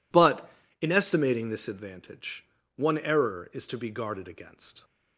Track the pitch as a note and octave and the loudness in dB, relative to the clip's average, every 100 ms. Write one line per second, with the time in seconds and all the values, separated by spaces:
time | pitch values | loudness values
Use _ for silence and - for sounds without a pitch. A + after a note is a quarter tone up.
0 | _ F3 E3 C3 - - _ _ D#3+ F#3+ | _ 6 8 4 -10 -20 _ _ 0 2
1 | G3 E3+ C3+ A#2+ A2+ A2 - G2 G2+ F#2 | 2 2 2 0 -2 -4 -6 -8 -12 -14
2 | - - - - _ _ _ - D3 D#3 | -18 -16 -14 -14 _ _ _ -2 0 0
3 | D3+ D3+ A#2 F#2 - - - A#2 A#2 A2 | 0 2 2 -4 -12 -8 -6 -6 -6 -6
4 | A2 G2 F2+ E2 E2 D#2+ - - _ _ | -6 -8 -10 -16 -20 -16 -14 -14 _ _
5 | _ | _